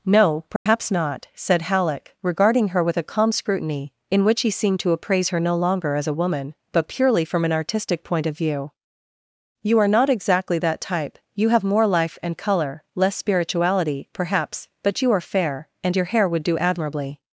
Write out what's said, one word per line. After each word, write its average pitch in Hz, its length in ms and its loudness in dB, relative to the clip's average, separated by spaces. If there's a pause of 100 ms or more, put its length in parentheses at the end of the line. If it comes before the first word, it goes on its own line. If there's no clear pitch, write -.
"No, 190 440 4
perhaps - 400 -2
not," 160 460 -2
said 170 280 0
Halleck, 180 600 -2
regarding 202 460 2
her 175 140 0
with 165 140 0
a 165 60 -2
calm 220 280 0
scrutiny, 156 640 -4 (160)
in 196 160 2
which 226 160 2
he 233 80 0
seemed 196 300 -2
to 180 140 0
appraise 185 360 -2
her 170 100 -2
no 175 160 0
longer 175 380 0
as 147 140 -2
a 151 60 -2
woman, 151 420 -4 (160)
but 165 160 0
purely 247 360 0
from 165 220 -2
an 160 60 0
artistic 160 520 -4
point 160 220 -2
of 156 120 -4
view. 147 340 -4 (880)
"You 220 160 2
are 208 120 4
not 233 200 4
exactly 185 480 0
that 165 240 -2
type; 160 380 -6 (160)
you 214 140 0
have 226 140 4
more 202 220 2
life 170 380 0
and 170 120 -4
color, 156 480 -2 (120)
less 190 200 0
spirituality, 175 960 0
perhaps; 175 580 -4 (120)
but - 220 -2
you 254 80 2
are 190 100 2
fair, 156 480 -4 (140)
and 180 120 0
your 185 100 0
hair 214 220 2
would 165 160 -2
do 165 140 0
admirably. 151 640 -4 (160)